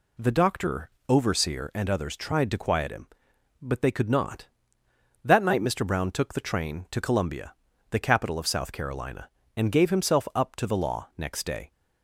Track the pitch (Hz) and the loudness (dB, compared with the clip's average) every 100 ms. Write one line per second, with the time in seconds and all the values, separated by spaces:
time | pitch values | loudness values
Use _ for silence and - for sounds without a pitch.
0 | _ - 120 120 185 - 85 67 80 _ | _ -2 2 4 4 2 -4 -4 -10 _
1 | - 139 117 90 90 67 69 104 98 95 | 4 4 6 2 0 -2 -6 -2 0 0
2 | 73 - - 156 120 98 - 82 71 50 | -2 -8 -2 0 0 0 0 0 0 -8
3 | - _ _ _ _ _ 131 123 139 - | -16 _ _ _ _ _ -6 0 0 2
4 | 110 131 - - - _ _ _ _ _ | 2 2 0 -10 -18 _ _ _ _ _
5 | _ _ 123 170 185 135 117 - 95 95 | _ _ 4 4 4 0 0 -2 -2 0
6 | 92 - 139 - - 98 78 78 92 120 | 0 -2 -4 -4 -4 -4 -2 -8 -6 -6
7 | - 117 90 69 50 _ _ _ _ 107 | 0 0 0 -6 -12 _ _ _ _ -4
8 | - 120 - 80 78 85 65 - 71 67 | 2 2 2 -4 -2 -4 -4 -6 -8 -6
9 | 64 53 - _ _ - 110 147 175 190 | -10 -12 -18 _ _ -2 2 4 4 2
10 | - 151 - 120 131 - 110 101 73 58 | 4 2 2 -2 -2 -4 -2 0 0 -4
11 | - - 76 - - 58 58 _ _ _ | -8 -8 -8 -6 -6 -6 -8 _ _ _